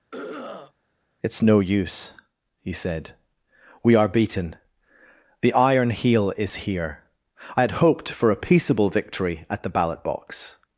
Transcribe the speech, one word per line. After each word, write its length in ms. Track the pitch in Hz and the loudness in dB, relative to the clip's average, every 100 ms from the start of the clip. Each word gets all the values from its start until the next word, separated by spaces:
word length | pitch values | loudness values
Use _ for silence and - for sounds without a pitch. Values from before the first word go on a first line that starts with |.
| _ 262 285 294 226 - 143 _ _ _ _ _ | _ -16 -14 -14 -14 -16 -20 _ _ _ _ _
"It's 200 | 107 - | -2 2
no 160 | 110 107 | 4 4
use," 560 | 92 101 90 - - - _ _ _ _ | 4 -2 0 -2 -2 -8 _ _ _ _
he 120 | - | -6
said. 380 | 90 92 82 69 - _ _ _ _ _ _ | -4 -4 -6 -10 -20 _ _ _ _ _ _
"We 100 | 120 | 4
are 160 | 113 107 | 4 4
beaten. 460 | 113 110 - 85 - _ _ _ _ _ _ _ _ | 2 0 -2 -4 -12 _ _ _ _ _ _ _ _
The 100 | 123 | 0
Iron 380 | 120 131 131 120 | 4 4 2 0
Heel 400 | 101 123 113 98 | 0 2 2 0
is 340 | - 104 - | -2 -4 -2
here. 380 | - 92 80 78 _ _ _ _ - | -4 -6 -6 -10 _ _ _ _ -6
I 60 | - | -2
had 240 | 123 - | -2 2
hoped 260 | 165 - - | 2 2 -6
for 220 | - 113 | 0 0
a 60 | 101 | 0
peaceable 520 | - 175 - 110 101 | 2 2 4 2 2
victory 560 | 101 - - 92 80 82 | 0 -4 -6 -6 -6 -8
at 140 | 101 | -8
the 40 | 101 | -4
ballot 360 | 90 82 78 | -2 -2 -4
box. 540 | 78 - - - - - _ | -6 -8 -8 -10 -10 -14 _